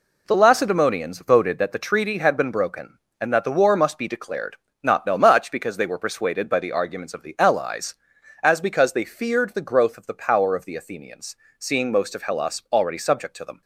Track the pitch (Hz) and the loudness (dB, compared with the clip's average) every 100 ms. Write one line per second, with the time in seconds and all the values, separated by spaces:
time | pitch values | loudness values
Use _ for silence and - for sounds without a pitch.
0 | _ _ - 185 220 247 233 175 143 95 | _ _ -2 4 6 4 2 2 2 0
1 | 80 90 - 123 92 85 98 - - 214 | -8 -10 4 6 6 0 -2 -2 -2 -2
2 | 214 202 156 139 135 107 90 82 65 _ | 0 0 0 2 -2 -2 -4 -4 -16 _
3 | _ _ 113 143 135 147 202 196 151 - | _ _ 0 0 0 2 2 4 0 0
4 | 113 120 - 73 52 - _ _ 135 104 | -8 -8 -8 -8 -8 -14 _ _ 0 0
5 | - 92 220 120 - 131 117 98 98 90 | 0 4 6 6 0 -6 -6 -4 -4 -2
6 | 107 - 98 85 107 92 90 67 90 92 | -6 -4 -4 -2 -2 -2 0 -4 -4 -8
7 | 85 85 76 - 190 98 62 55 - - | -12 -14 -14 0 2 2 -6 -10 -12 -16
8 | _ _ _ - 151 165 185 156 131 127 | _ _ _ -2 0 0 -2 2 2 2
9 | 104 - 233 240 247 202 143 127 117 117 | -6 -8 -4 -2 -2 -6 0 2 2 -2
10 | - - - 110 95 92 92 80 - 82 | -16 -8 0 2 2 -2 -6 -12 -12 -16
11 | 67 60 - - _ _ - 135 127 104 | -16 -18 -18 -20 _ _ -4 -2 0 0
12 | 98 104 - 85 78 - _ 117 87 82 | -2 -8 -6 -4 -4 -8 _ 0 0 -4
13 | - 139 82 - - 65 | -2 -2 -4 -14 -16 -16